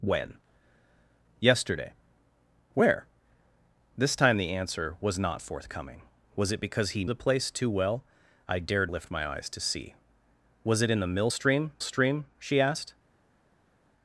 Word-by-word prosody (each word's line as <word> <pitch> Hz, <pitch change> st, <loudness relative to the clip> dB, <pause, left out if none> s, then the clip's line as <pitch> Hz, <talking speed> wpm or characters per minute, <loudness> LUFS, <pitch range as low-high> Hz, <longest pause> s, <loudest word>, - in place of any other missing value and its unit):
"When?" -, -, -1 dB, 1.0 s
"Yesterday." -, -, +3 dB, 0.8 s
"Where?" -, -, +4 dB, 0.9 s
This 135 Hz, +3 st, +3 dB
time 130 Hz, -6 st, +6 dB
the 95 Hz, -3 st, -1 dB
answer 85 Hz, -3 st, -4 dB
was 100 Hz, -2 st, -1 dB
not 100 Hz, -, -2 dB
forthcoming. -, -, -11 dB, 0.3 s
Was 100 Hz, 0 st, 0 dB
it 110 Hz, -, -2 dB
because 105 Hz, -1 st, -1 dB
he 95 Hz, 0 st, -3 dB
the 120 Hz, -, -2 dB
place 130 Hz, 0 st, +1 dB
too 125 Hz, -2 st, -1 dB
well? 100 Hz, +5 st, 0 dB, 0.4 s
I 90 Hz, -1 st, -1 dB
dared 95 Hz, +2 st, 0 dB
lift 85 Hz, -, -8 dB
my -, -, -3 dB
eyes -, -, -6 dB
to -, -, -9 dB
see. -, -, -3 dB, 0.7 s
"Was 110 Hz, 0 st, +3 dB
it 120 Hz, -1 st, +3 dB
in 110 Hz, -, +3 dB
the 90 Hz, -, -1 dB
mill 100 Hz, +6 st, +1 dB
stream 140 Hz, +5 st, +2 dB
stream?" 135 Hz, +2 st, +1 dB
she 140 Hz, -1 st, +1 dB
asked. 135 Hz, +3 st, +1 dB
110 Hz, 145 wpm, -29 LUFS, 95-130 Hz, 1.0 s, time